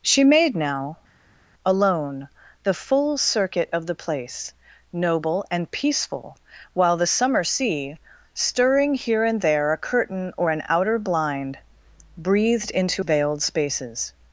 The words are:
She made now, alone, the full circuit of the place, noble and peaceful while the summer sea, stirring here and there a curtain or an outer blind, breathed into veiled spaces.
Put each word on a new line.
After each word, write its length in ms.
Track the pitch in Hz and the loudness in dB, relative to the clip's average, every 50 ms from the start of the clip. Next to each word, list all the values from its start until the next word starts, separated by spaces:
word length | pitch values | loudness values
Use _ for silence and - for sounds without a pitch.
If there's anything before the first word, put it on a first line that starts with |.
| - | 0
She 200 | - - 277 277 | 2 4 6 6
made 320 | 269 294 320 339 311 214 | 8 8 6 4 4 2
now, 420 | 170 151 143 139 139 135 143 160 - _ _ _ _ _ _ _ _ _ _ _ _ _ | -2 -2 -2 -2 -4 -6 -8 -8 -12 _ _ _ _ _ _ _ _ _ _ _ _ _
alone, 640 | 190 190 190 202 196 180 160 147 143 139 135 139 - _ - - - - _ _ | 0 2 4 4 2 2 0 -2 -6 -8 -10 -12 -14 _ -20 -20 -20 -20 _ _
the 100 | 196 180 | -2 -2
full 440 | - - - 269 277 285 294 294 269 | -2 0 2 2 2 2 2 0 0
circuit 500 | - - - 220 196 185 - 180 165 - | -2 0 0 0 -2 0 0 -4 -2 -2
of 140 | - 170 165 | -2 -4 -4
the 80 | 170 170 | -4 -8
place, 580 | - - - 156 135 120 120 - - - - _ _ _ - - - _ _ | -6 -4 -4 -4 -4 -6 -8 -12 -12 -12 -14 _ _ _ -20 -20 -20 _ _
noble 520 | - 170 175 170 165 160 160 160 160 190 202 _ | -4 -2 0 0 0 0 0 -2 -2 -2 -4 _
and 220 | 180 175 170 - | -4 -4 -4 -4
peaceful 680 | - - - 294 285 - - - - 131 - 143 143 _ _ _ - - - _ _ | -6 -2 -2 -2 0 -2 -4 -6 -8 -10 -10 -14 -20 _ _ _ -20 -20 -20 _ _
while 220 | 175 185 170 175 | 2 4 4 4
the 100 | 165 175 | 2 0
summer 380 | 170 - - 240 262 262 202 170 | 0 0 0 0 2 2 0 0
sea, 520 | - - - 269 226 165 143 139 135 156 - _ - - - _ _ _ | -2 -2 -2 -2 -2 -2 -2 -4 -8 -10 -14 _ -20 -20 -20 _ _ _
stirring 600 | - - - - - 247 262 269 277 285 294 285 | -6 -6 -4 0 2 2 4 4 2 2 2 0
here 260 | 262 - 240 226 220 | -2 0 0 0 2
and 180 | 226 226 226 214 | 2 0 0 2
there 320 | 185 160 151 147 147 147 | 2 2 2 2 2 0
a 60 | 156 - | -2 -2
curtain 540 | - - - 247 - - 190 190 185 180 - | -4 -2 0 0 0 0 -4 -6 -6 -6 -4
or 140 | - 175 165 | -2 0 0
an 140 | 156 156 - | 0 -2 -2
outer 320 | - 165 170 185 214 226 226 | 0 0 2 2 0 0 -2
blind, 600 | 208 196 175 160 156 151 139 139 135 135 135 - - _ _ _ _ - - _ - - - | -2 -2 0 0 0 0 -2 -4 -6 -8 -8 -12 -16 _ _ _ _ -20 -20 _ -20 -20 -18
breathed 540 | - 156 185 196 208 214 226 240 226 208 - | -6 0 2 2 4 4 2 2 0 -2 -2
into 340 | - 190 185 185 - - | -2 -2 0 0 -2 -4
veiled 400 | 190 156 156 147 147 147 151 147 | 0 0 2 2 2 0 0 -2
spaces. 720 | - - - 160 147 143 - - 135 117 113 - - - _ _ - _ | -4 -4 -2 -2 -2 -2 -2 -6 -8 -8 -8 -10 -10 -10 _ _ -20 _